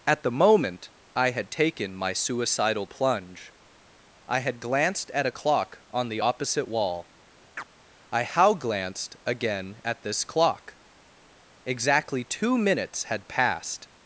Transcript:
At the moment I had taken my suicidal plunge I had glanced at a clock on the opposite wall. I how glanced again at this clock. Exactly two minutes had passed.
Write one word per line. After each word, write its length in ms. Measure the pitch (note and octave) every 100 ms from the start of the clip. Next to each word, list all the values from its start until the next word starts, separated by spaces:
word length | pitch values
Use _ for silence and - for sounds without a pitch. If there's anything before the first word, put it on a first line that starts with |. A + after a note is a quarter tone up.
| -
At 160 | D3+
the 80 | B2+
moment 600 | B2 F#3+ G#3+ G#2+ F2+ - - -
I 160 | B2 B2+
had 200 | A#2+ G2
taken 440 | - D#3+ - G2
my 180 | F#2+ F#2+
suicidal 760 | F#2+ - A#2+ A#2+ - G#2+ G#2+ G2
plunge 680 | - C3 A2+ F2+ F#2 - - - - - - - - -
I 120 | B2+
had 200 | B2+ A#2+
glanced 500 | A#2 C3+ D#3+ G3 -
at 140 | C3+ C3+
a 60 |
clock 500 | - D3 C#3 - - -
on 200 | B2 B2
the 120 | A2
opposite 500 | A2 - C#3 D3 B2+
wall. 460 | A2 G2 F2 - - - - - - - - - - -
I 120 | A#2
how 320 | A#2+ E3+ G3
glanced 640 | G3 A#2+ G#2 F#2 F#2+ - - -
again 540 | A#2+ A2+ G2 F#2+ A2+
at 220 | A#2 A#2
this 180 | G#2+ G#2+
clock. 540 | - D#3+ D#3+ - - - - - - - - - - - B2+
Exactly 580 | B2+ A#2+ C#3+ - C3+
two 320 | B2 - A3+ B3+
minutes 480 | G3+ D3+ F#2 -
had 240 | - G#2+ -
passed. 600 | - B2 E2+ - - - -